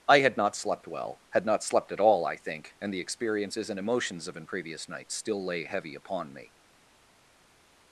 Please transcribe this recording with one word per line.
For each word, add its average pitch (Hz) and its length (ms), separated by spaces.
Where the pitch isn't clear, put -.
I 143 120
had 131 180
not 104 180
slept - 320
well, 67 420
had 92 160
not 104 180
slept - 280
at 87 80
all, 98 260
I 76 100
think, 78 460
and 101 120
the 92 60
experiences 104 680
and 101 100
emotions 98 480
of 87 100
an 80 100
previous 80 440
night 69 220
still 101 340
lay 87 200
heavy 80 300
upon 80 380
me. 64 200